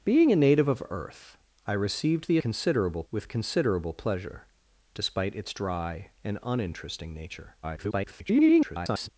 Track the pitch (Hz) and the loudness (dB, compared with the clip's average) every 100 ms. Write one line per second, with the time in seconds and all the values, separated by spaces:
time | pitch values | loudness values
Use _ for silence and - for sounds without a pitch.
0 | - 285 320 185 139 147 143 127 - 87 | 4 4 6 6 6 6 4 0 -4 -8
1 | 64 - - _ _ _ - 104 101 - | -8 -14 -20 _ _ _ -4 -2 -2 -2
2 | 156 160 - 165 123 107 - 135 92 82 | -2 -2 0 0 0 -2 0 2 0 -2
3 | - 107 - 117 107 175 135 90 82 - | -6 -8 -4 -6 -2 0 2 0 -2 -6
4 | 113 92 92 - _ _ _ _ _ - | -4 -4 -6 -14 _ _ _ _ _ -8
5 | - - 98 107 - - 98 87 85 82 | -6 -2 -4 -4 -10 -6 -4 -2 -4 -8
6 | - _ 110 104 120 123 92 - 76 - | -14 _ -8 -6 -4 -2 -2 -6 -12 -12
7 | 80 78 80 - - _ 80 80 104 98 | -10 -10 -12 -14 -18 _ -10 -6 -4 -2
8 | 101 - - 240 311 330 - 85 90 - | -4 -8 2 6 8 6 4 -2 -2 -4
9 | - | -4